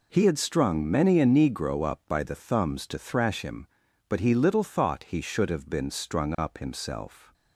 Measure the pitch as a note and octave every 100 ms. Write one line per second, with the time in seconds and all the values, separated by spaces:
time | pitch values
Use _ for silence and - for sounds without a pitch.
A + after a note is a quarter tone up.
0 | _ E3+ G3+ D3+ - E3+ A#2+ D#2+ D2+ A2
1 | F#3+ F3 B2+ C3+ D3+ F#2+ D2+ C#2+ D#2 -
2 | _ D2+ D2+ - - A#2 E2+ C#2 - D2+
3 | - B2+ A#2 - C#2+ A#1 - _ _ _
4 | _ G2+ A2+ A#2+ D#3+ G#3+ G3+ - A2 C#2
5 | - E2+ - - F#2 E2 C#2+ D#2 C2+ -
6 | - E2+ D2 D#2+ D#2+ - C2+ - - A#1
7 | G#1 - _ _ _